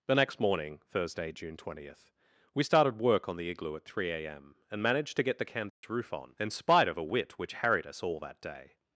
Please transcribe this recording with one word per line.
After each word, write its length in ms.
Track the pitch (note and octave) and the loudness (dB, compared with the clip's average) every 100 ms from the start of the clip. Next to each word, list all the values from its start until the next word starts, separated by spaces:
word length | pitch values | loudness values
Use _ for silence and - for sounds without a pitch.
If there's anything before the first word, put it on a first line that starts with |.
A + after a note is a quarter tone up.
| - | 2
The 80 | |
next 240 | C3+ C3+ - | 2 2 2
morning 400 | G#2+ F2+ D2+ D2 _ | 2 2 -2 -10 _
(Thursday, 420 | G2 E2 - E2 | -2 -2 -4 -8
June 240 | D#2+ E2+ | -8 -10
twentieth) 560 | D#2+ - D2+ C#2+ C#2 _ _ _ _ _ | -10 -12 -12 -14 -18 _ _ _ _ _
we 80 | C3+ | -2
started 360 | C#3+ D#3+ C#3+ G#2+ | 4 6 6 4
work 300 | A#2+ G#2 - | 4 4 2
on 80 | E2+ | -6
the 140 | F2 | -6
igloo 240 | F2 D#2+ | -4 -6
at 100 | D2+ | -8
three 240 | - - F2+ | -8 -4 -2
A 180 | D#2+ D#2 | -4 -6
M 280 | D2 C#2+ - _ | -10 -18 -20 _
and 100 | G#2 | -2
managed 340 | A2+ C3+ D3 - | 2 2 0 -2
to 60 | |
get 140 | B2+ - | 0 -2
the 80 | |
canvas 460 | A#2 A#2 G#2 _ - | -4 -4 -8 _ -6
roof 200 | A#2+ - | -6 -4
on 220 | D#2 C2 - | -8 -10 -6
in 100 | G#2+ | -6
spite 380 | - - E3+ G#2 | -2 4 6 6
of 100 | E2 | 0
a 60 | |
wit 300 | D#2 A#2 - | -2 -2 -2
which 200 | - A2 | -8 -10
harried 320 | - A#2 G2 | -2 2 2
us 160 | - - | -2 -6
all 180 | F2+ D#2 | -6 -4
that 220 | D2 - | -8 -12
day. 360 | E2+ C#2+ C2+ _ _ | -12 -12 -18 _ _